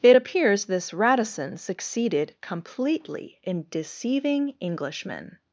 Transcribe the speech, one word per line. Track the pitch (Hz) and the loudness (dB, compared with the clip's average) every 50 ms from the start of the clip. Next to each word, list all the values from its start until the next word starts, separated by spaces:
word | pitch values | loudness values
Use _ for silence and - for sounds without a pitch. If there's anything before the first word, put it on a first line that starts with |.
It | - 247 247 | 10 10 8
appears | 247 - - - 370 330 220 202 202 - | 8 6 2 -2 2 4 4 4 2 0
this | - 185 180 175 - - | -2 -2 -4 -4 -6 -2
Radisson | 170 214 240 262 247 220 220 - - 143 143 151 | 2 4 4 4 4 2 -2 -4 -8 -8 -8 -8
succeeded | 170 - - 185 - - - - 233 233 226 170 143 143 - _ _ | -10 -8 -8 -8 -8 -10 -6 -4 -2 -2 0 0 0 -2 -2 _ _
completely | - - 185 170 165 - - - 254 285 320 311 - - 147 - - - _ _ _ | -10 -8 -8 -8 -8 -10 -6 -4 -2 -2 -2 -2 -4 -10 -12 -12 -12 -14 _ _ _
in | 190 185 170 156 _ | -4 -4 -4 -6 _
deceiving | - 160 156 - - - - 233 262 277 277 285 285 285 285 277 262 _ | -6 -6 -6 -6 -12 -6 -2 -2 0 0 0 0 0 0 0 -2 -4 _
Englishmen. | - 175 170 - 143 139 147 - - 185 - 73 - - 175 _ _ _ | -6 -6 -4 -4 -6 -6 -8 -8 -10 -10 -12 -12 -12 -16 -20 _ _ _